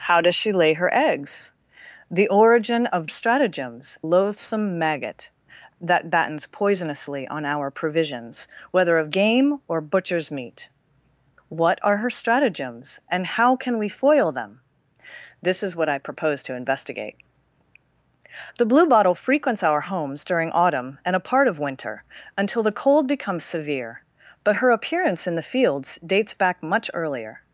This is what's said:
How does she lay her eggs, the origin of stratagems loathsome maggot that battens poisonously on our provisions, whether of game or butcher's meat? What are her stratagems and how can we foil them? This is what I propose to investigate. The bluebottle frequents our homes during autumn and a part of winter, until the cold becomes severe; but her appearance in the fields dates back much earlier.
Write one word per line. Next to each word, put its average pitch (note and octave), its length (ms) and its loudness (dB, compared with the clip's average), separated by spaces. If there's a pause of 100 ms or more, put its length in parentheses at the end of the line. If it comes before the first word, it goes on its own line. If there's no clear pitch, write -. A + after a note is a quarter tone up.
How F3 140 4
does F3 140 4
she - 180 -2
lay E3 220 4
her E3 180 0
eggs, E3+ 600 -2 (560)
the F3+ 200 2
origin A#3 580 4
of E3+ 200 -4
stratagems D#3+ 920 -2
loathsome G3 800 0
maggot C#3+ 500 -4 (500)
that E3+ 300 0
battens D#3 380 -2
poisonously D#3 800 -2
on D3+ 160 -6
our C#3+ 260 -2
provisions, C#3+ 800 -4 (220)
whether F3 260 4
of D#3 140 0
game A#3+ 580 2
or E3 140 -2
butcher's E3+ 500 -2
meat? C3 380 -12 (800)
What E3 320 2
are G#3 160 2
her A3+ 100 -2
stratagems D#3+ 920 -2 (120)
and F3+ 160 -2
how B3 300 2
can B3 200 -4
we G#3 140 -2
foil C4+ 420 2
them? A#2 300 -10 (800)
This F#3 200 0
is F#3 140 -6
what D#3+ 140 0
I C#3 80 -2
propose C#3+ 460 -4
to B2+ 120 -8
investigate. B2 600 -4 (1400)
The A3+ 160 2
bluebottle A#3+ 440 6
frequents C4 460 0
our D3+ 200 2
homes D3+ 420 -4
during E3 260 -2
autumn C#3 540 0
and F3+ 100 0
a F#3 60 0
part C4 260 2
of F3+ 120 0
winter, C3 460 -6 (340)
until G3+ 240 -2
the G#3+ 100 2
cold C#4 340 2
becomes G#3 380 -4
severe; C3+ 560 -6 (440)
but G#3+ 120 4
her B3 140 4
appearance A#3+ 560 0
in E3+ 100 -2
the D#3+ 140 -6
fields C#3 520 0
dates G3 300 0
back F3+ 300 0
much G3+ 320 -2
earlier. C3 480 -6 (120)